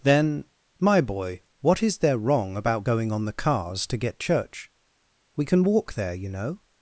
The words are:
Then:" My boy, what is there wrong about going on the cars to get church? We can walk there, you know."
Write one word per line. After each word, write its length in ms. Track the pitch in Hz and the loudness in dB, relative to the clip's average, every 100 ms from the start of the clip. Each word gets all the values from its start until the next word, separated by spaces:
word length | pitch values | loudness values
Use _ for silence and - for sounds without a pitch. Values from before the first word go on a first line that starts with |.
Then:" 420 | 139 143 156 147 - _ _ _ | 4 4 4 -2 -10 _ _ _
My 220 | 196 196 | 4 4
boy, 400 | 120 98 92 90 _ _ | 2 -4 -6 -8 _ _
what 220 | 143 185 | 0 2
is 140 | 220 - | 0 2
there 200 | 160 127 | 0 2
wrong 380 | 110 143 95 98 | 2 0 0 -2
about 300 | 110 113 | -2 -2
going 280 | 104 113 113 | 0 0 0
on 140 | 107 | -2
the 80 | 107 | -4
cars 540 | - 160 123 87 98 - | -2 -2 -2 -2 -8 -6
to 100 | 113 | -4
get 220 | 110 - | -6 -6
church? 520 | - 156 - - - _ _ _ _ _ _ | 0 0 0 -14 -20 _ _ _ _ _ _
We 80 | - | -6
can 200 | 147 180 | 2 2
walk 300 | 185 214 - | 4 0 -2
there, 200 | - 92 | -6 -6
you 160 | 90 95 | -6 -8
know." 300 | 95 113 196 _ _ | -6 -8 -8 _ _